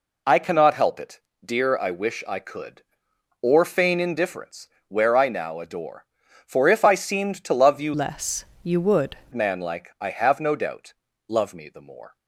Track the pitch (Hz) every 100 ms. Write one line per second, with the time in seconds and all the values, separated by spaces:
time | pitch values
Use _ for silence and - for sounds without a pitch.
0 | _ _ - 165 180 160 151 147 113 -
1 | - - _ _ - 120 131 131 95 87
2 | 107 - - 95 - 101 71 _ _ _
3 | _ _ _ _ 120 151 175 - 180 175
4 | 175 156 175 - - - - _ _ 101
5 | 113 120 135 98 82 82 85 90 76 -
6 | _ _ _ _ _ 131 147 220 214 190
7 | - 196 202 190 - 123 135 135 151 147
8 | 139 - - - - _ 175 175 180 196
9 | 135 - _ 120 104 92 87 87 - _
10 | 101 - 117 139 151 147 87 64 - _
11 | _ _ - 110 101 87 76 76 71 64
12 | 55 _